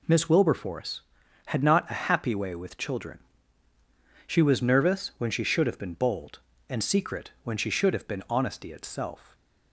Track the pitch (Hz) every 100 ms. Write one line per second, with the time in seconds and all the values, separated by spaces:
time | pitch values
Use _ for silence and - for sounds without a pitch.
0 | - 160 - 170 185 - 101 80 - -
1 | _ _ _ _ - 143 147 165 - 113
2 | - 170 - 101 95 85 90 - - 123
3 | - - _ _ _ _ _ _ _ _
4 | _ _ - - 147 123 123 131 160 190
5 | - _ 117 - 110 - 139 - 92 85
6 | 123 92 71 - _ _ _ 123 - 202
7 | 190 - - _ - 110 110 - 196 110
8 | - 98 - 120 123 - 87 76 - -
9 | 101 - - _ _ _ _